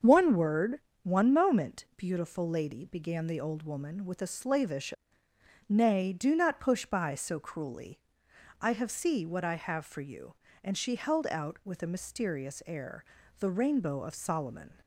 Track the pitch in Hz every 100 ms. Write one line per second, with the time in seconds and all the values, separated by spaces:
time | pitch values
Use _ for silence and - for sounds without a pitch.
0 | 226 330 349 185 160 156 208 277 _ _
1 | 175 185 233 294 381 233 143 - - -
2 | 180 180 165 - 170 165 151 127 180 175
3 | 160 165 165 160 147 156 156 143 143 180
4 | 185 180 185 - 254 277 226 139 - -
5 | _ _ _ _ _ _ - 208 233 190
6 | 185 180 262 320 339 - - 247 - 196
7 | 160 139 - 160 - - 143 - - -
8 | _ _ _ - - - 220 220 240 -
9 | 349 277 165 180 175 165 - 160 147 -
10 | 143 82 - - _ - 185 196 - 240
11 | - 320 294 160 151 - 202 175 170 180
12 | - - 214 147 135 - - 160 127 -
13 | - - - _ 196 180 269 285 165 139
14 | 139 - - 160 135 - - -